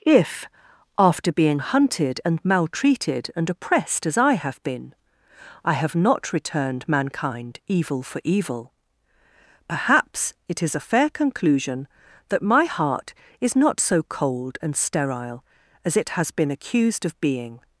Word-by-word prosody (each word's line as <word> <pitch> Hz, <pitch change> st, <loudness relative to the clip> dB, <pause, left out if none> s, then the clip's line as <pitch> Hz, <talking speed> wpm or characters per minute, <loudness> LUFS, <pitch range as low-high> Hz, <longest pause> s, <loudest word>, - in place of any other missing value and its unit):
If, 315 Hz, -6 st, +4 dB, 0.5 s
after 180 Hz, -3 st, +4 dB
being 150 Hz, -2 st, +3 dB
hunted 170 Hz, -, +1 dB
and 165 Hz, -2 st, 0 dB
maltreated 185 Hz, -, +1 dB
and 165 Hz, 0 st, -2 dB
oppressed 180 Hz, -1 st, 0 dB
as 160 Hz, -, -1 dB
I 275 Hz, +4 st, +6 dB
have 140 Hz, -, -4 dB
been, 125 Hz, -, -7 dB, 0.7 s
I -, -, +2 dB
have 160 Hz, +1 st, -2 dB
not 210 Hz, +9 st, +2 dB
returned 135 Hz, -5 st, -3 dB
mankind 135 Hz, -4 st, -3 dB
evil 160 Hz, -9 st, -1 dB
for -, -, -8 dB
evil, 135 Hz, -, -2 dB, 1.0 s
perhaps -, -, +2 dB, 0.2 s
it 175 Hz, -, -4 dB
is 160 Hz, -3 st, -1 dB
a 150 Hz, -, -3 dB
fair 260 Hz, -, +3 dB
conclusion 145 Hz, -, 0 dB, 0.4 s
that -, -, 0 dB
my 245 Hz, -, +5 dB
heart 345 Hz, -, -3 dB, 0.3 s
is 245 Hz, 0 st, 0 dB
not 290 Hz, +3 st, +4 dB
so 170 Hz, -4 st, +3 dB
cold 130 Hz, -4 st, -4 dB
and 150 Hz, -2 st, -4 dB
sterile 125 Hz, -4 st, -2 dB, 0.4 s
as 175 Hz, -, 0 dB
it 215 Hz, -, +1 dB
has 165 Hz, -4 st, -1 dB
been 155 Hz, -3 st, -1 dB
accused 230 Hz, -, 0 dB
of 170 Hz, -1 st, -5 dB
being. 125 Hz, -6 st, -3 dB
160 Hz, 140 wpm, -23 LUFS, 135-195 Hz, 1.0 s, I